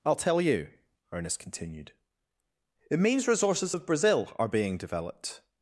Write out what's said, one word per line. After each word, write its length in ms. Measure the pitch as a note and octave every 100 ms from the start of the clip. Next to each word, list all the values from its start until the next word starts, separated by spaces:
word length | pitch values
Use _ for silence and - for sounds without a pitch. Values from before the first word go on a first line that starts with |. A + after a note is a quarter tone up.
"I'll 120 | D3+
tell 260 | D3 F3+ E3+
you," 300 | F3 G#2 D2 - _ _ _
Ernest 280 | F2 E2 -
continued. 520 | - - E2 D#2 D2+ _ _ _ _ _ _ _ _ _ _
"It 120 | D#3
means 260 | G#3 C4 B3
resources 480 | A3+ G3+ F#3 F#3
of 140 | F3 -
Brazil 440 | D3+ G#3+ D#3+ G2 -
are 100 | A2+
being 300 | A2 G2+ F#2
developed. 640 | F2+ E2+ E2 - - - _ _